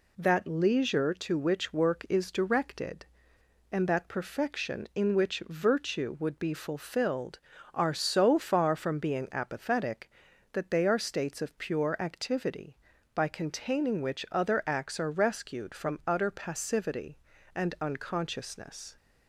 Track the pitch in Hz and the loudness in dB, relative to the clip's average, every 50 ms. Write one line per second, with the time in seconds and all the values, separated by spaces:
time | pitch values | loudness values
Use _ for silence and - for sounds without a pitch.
0 | _ _ _ - 175 190 180 185 - - 160 160 175 196 233 262 262 240 - 143 | _ _ _ 0 4 4 4 4 2 -2 0 4 4 6 6 4 4 4 4 4
1 | 135 147 175 - - - 180 151 139 165 185 190 - - - 156 165 165 170 - | 4 2 0 -2 -2 0 0 2 4 2 2 2 -2 -4 2 2 4 4 2 0
2 | - - 185 190 185 - - 196 190 190 233 254 277 - - - - - - - | -2 0 0 0 0 0 -2 -2 0 2 2 0 0 -2 -8 -8 -8 -8 -8 -12
3 | - _ _ _ _ _ _ _ _ _ _ _ _ _ - 196 185 180 170 170 | -16 _ _ _ _ _ _ _ _ _ _ _ _ _ -2 0 2 2 2 0
4 | - _ - 190 180 - - - - 285 - - - - - - - - _ 202 | -2 _ -6 -6 -6 -4 -4 -2 -2 -2 -2 -6 -6 -6 -6 -8 -8 -6 _ 0
5 | 202 202 202 190 190 190 - - - - 165 156 160 214 262 285 - - - - | 0 2 4 2 2 2 -2 -8 -8 -10 -10 0 2 4 4 4 0 -4 -4 -4
6 | 139 120 139 143 156 156 151 _ 170 160 156 - - - 151 143 - - - 247 | -4 -4 -4 -2 -4 -4 -2 _ -4 -4 -4 -4 -6 -8 -8 -8 -10 -4 -2 0
7 | 254 196 135 131 123 - - - _ - - - - - - - 170 160 147 - | 0 0 0 -2 -4 -8 -12 -18 _ -20 -20 -20 -20 -8 -2 0 0 2 0 0
8 | - - - 190 185 226 294 330 - - 196 180 165 156 156 - - 175 156 151 | -2 2 4 6 8 8 8 6 4 4 4 4 6 4 2 2 0 -2 -2 0
9 | - 156 139 131 131 - - 131 123 _ 120 117 - - 240 247 185 123 113 _ | 0 0 0 0 -2 -4 -4 -4 -4 _ -8 -10 -2 0 0 0 0 -2 -4 _
10 | - _ _ - - - _ _ _ _ - 196 180 _ - 165 175 190 220 226 | -10 _ _ -20 -20 -20 _ _ _ _ -4 -4 -2 _ 2 4 4 4 4 2
11 | - - - 160 139 143 - - 156 - _ _ - - 170 151 147 151 160 - | 0 -2 -2 -2 -2 -2 -2 -6 -8 -8 _ _ -4 -2 0 2 2 0 0 -2
12 | 180 170 - _ - - 254 262 - 175 - - - 151 - _ _ _ _ _ | -4 -6 -4 _ -2 -2 -2 0 0 -2 -4 -4 -14 -14 -18 _ _ _ _ _
13 | _ _ _ - 156 151 - - 165 151 - - - - 262 285 302 254 226 170 | _ _ _ 0 0 0 0 -4 -4 -4 -4 -6 -4 -2 0 0 2 0 0 0
14 | 135 131 131 - - - - 180 180 196 214 - - 156 147 135 135 - - - | 0 -2 -2 -4 -8 -2 0 0 2 2 0 0 0 0 -2 -2 -2 -6 -6 -4
15 | 165 156 151 180 202 233 214 - - - - 123 107 92 - - - 156 147 - | -4 -2 2 2 2 2 2 -4 -12 -8 -8 -8 -8 -8 -10 -4 -4 -4 -4 -2
16 | - - 175 175 196 202 - - - 180 156 - - - 233 220 185 - - 120 | -2 -2 0 2 0 -2 -2 -6 -10 -8 -6 -6 -4 -2 -2 0 0 -2 -6 -6
17 | - 151 151 - _ _ - - - - _ 180 185 175 - - 156 151 139 - | -8 -10 -14 -18 _ _ -20 -20 -20 -10 _ -2 -2 -2 -2 -2 -4 -4 -4 -6
18 | - - 196 170 170 - - - 113 - - - - - - - - - - _ | -6 -4 -2 -2 -2 -4 -6 -10 -10 -10 -14 -14 -14 -16 -14 -16 -16 -16 -18 _
19 | _ _ _ _ _ | _ _ _ _ _